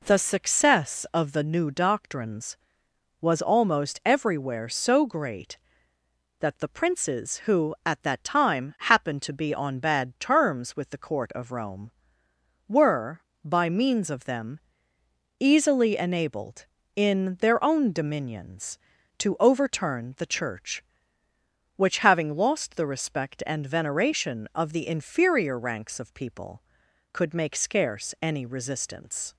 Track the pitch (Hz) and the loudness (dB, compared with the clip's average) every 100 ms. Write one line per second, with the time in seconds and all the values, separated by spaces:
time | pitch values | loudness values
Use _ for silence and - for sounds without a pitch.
0 | - 202 - 196 - - 294 226 139 - | 4 2 4 -2 0 4 6 4 2 -10
1 | - 165 147 151 151 170 156 139 180 208 | -4 -2 0 -2 0 0 0 0 0 0
2 | _ 139 110 107 - - _ _ _ _ | _ -8 -8 -10 -12 -16 _ _ _ _
3 | _ _ 165 165 - 220 214 147 143 - | _ _ 2 2 4 2 4 2 -2 -2
4 | - 277 226 160 131 117 113 - - 262 | 2 2 2 -2 -4 -6 -6 -4 2 2
5 | 277 165 143 98 - - _ _ _ _ | 2 -2 -6 -8 -12 -20 _ _ _ _
6 | _ _ _ _ 151 - 151 - 339 359 | _ _ _ _ -4 -4 -10 -2 -2 0
7 | - 123 - - - 185 156 - 165 156 | -2 -4 -6 -6 0 2 2 -2 -4 -2
8 | 151 131 - 294 262 139 135 - - 226 | -2 -4 0 2 2 2 -4 -8 2 2
9 | 170 143 - 143 156 143 143 131 156 147 | 2 -4 -6 -4 -4 -2 -4 -2 0 0
10 | 127 - - 285 254 131 123 - 139 - | 0 -8 2 4 4 0 -6 -8 -8 -10
11 | - 147 113 - 120 123 104 95 107 _ | -4 -4 -2 -6 -6 -6 -6 -10 -14 _
12 | _ _ _ _ _ _ - 240 285 143 | _ _ _ _ _ _ 0 4 6 4
13 | 113 165 _ _ 151 175 170 180 262 240 | -4 -10 _ _ -2 2 2 2 2 0
14 | 175 131 - 120 110 151 _ _ _ _ | -2 -6 -6 -6 -6 -12 _ _ _ _
15 | _ _ _ _ 269 302 294 269 226 196 | _ _ _ _ 4 6 4 4 4 2
16 | 180 175 156 104 107 - - _ _ - | 0 0 -2 -4 -12 -16 -20 _ _ 0
17 | 208 196 190 180 220 233 294 320 254 170 | 2 2 0 0 2 4 4 2 2 0
18 | 151 151 131 107 85 92 - - _ _ | -2 -4 -6 -10 -12 -14 -14 -16 _ _
19 | _ _ 208 - 233 262 277 - 170 127 | _ _ -2 6 6 6 0 -2 -4 -4
20 | 120 131 170 - 151 92 - - _ _ | -8 -10 -6 -4 -4 -6 -10 -12 _ _
21 | _ _ _ _ _ _ _ - 190 - | _ _ _ _ _ _ _ 0 0 6
22 | 214 175 156 147 226 311 - - 151 135 | 6 6 2 0 0 0 -6 -4 -4 -4
23 | - 143 135 - - 156 135 165 151 147 | -6 -6 -6 -8 -6 -4 -2 -2 0 0
24 | 254 - 170 117 107 - 160 165 - 160 | 0 0 -4 -8 -8 -4 -2 -4 -4 -6
25 | - - 370 302 151 123 120 110 107 - | -2 2 4 4 0 -2 -4 -6 -8 -12
26 | 117 - 123 - - - _ _ _ _ | -12 -10 -10 -8 -14 -14 _ _ _ _
27 | _ - 170 165 156 - - 208 143 101 | _ -4 -2 -2 -4 -4 -2 0 0 -4
28 | - - 165 151 120 131 123 131 - - | -10 -6 -4 -4 -6 -8 -6 -6 -8 -12
29 | - - - | -12 -10 -10